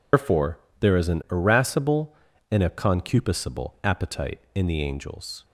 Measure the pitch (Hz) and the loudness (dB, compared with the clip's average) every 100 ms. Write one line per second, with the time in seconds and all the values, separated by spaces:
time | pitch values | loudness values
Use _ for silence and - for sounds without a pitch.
0 | _ 139 - 82 73 - _ _ 104 92 | _ 0 2 0 0 -6 _ _ 2 4
1 | 85 82 - 90 95 117 131 160 139 151 | 2 -2 -2 0 4 4 2 -2 0 0
2 | 151 _ _ _ _ 107 87 - 107 90 | -2 _ _ _ _ 0 0 0 0 0
3 | - 117 - 87 - 62 64 _ 101 90 | 2 0 0 -4 -6 -8 -10 _ -2 -2
4 | - - 71 - _ 98 90 78 71 69 | -4 -6 -6 -8 _ -2 0 0 -2 -6
5 | - - - - _ | -10 -14 -14 -16 _